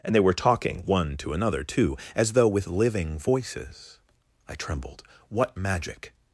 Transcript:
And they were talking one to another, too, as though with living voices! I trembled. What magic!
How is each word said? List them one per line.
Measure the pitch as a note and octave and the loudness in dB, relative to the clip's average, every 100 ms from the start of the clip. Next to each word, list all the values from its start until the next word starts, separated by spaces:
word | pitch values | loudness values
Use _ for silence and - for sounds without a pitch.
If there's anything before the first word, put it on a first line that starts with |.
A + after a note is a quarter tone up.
And | - | 4
they | A2 | 4
were | F#2 | 4
talking | F2+ B2+ A#2+ - - F#2 | 4 2 2 0 -6 0
one | F#2+ D#2 C#2 | 0 0 -4
to | D2 | -6
another, | D#2 A2 C#2 | -2 -2 -2
too, | - - F2 C2+ - - | -2 0 0 0 -6 -2
as | A2+ | 2
though | A#2+ A2+ | 6 4
with | G2+ F#2 | 4 -2
living | F2 A#2+ G#2+ D#2+ D#2 | 0 2 0 -4 -4
voices! | A#2+ C3 A#2+ - A#1+ - - - _ _ _ _ - | 0 0 -2 -12 -14 -18 -20 -20 _ _ _ _ -18
I | |
trembled. | C#2+ - D2+ C2 - - - _ | -10 -6 -6 -6 -16 -20 -20 _
What | A2 B2+ - | -2 -2 -2
magic! | F#2+ F#2+ - - - _ _ | -2 -2 -4 -12 -18 _ _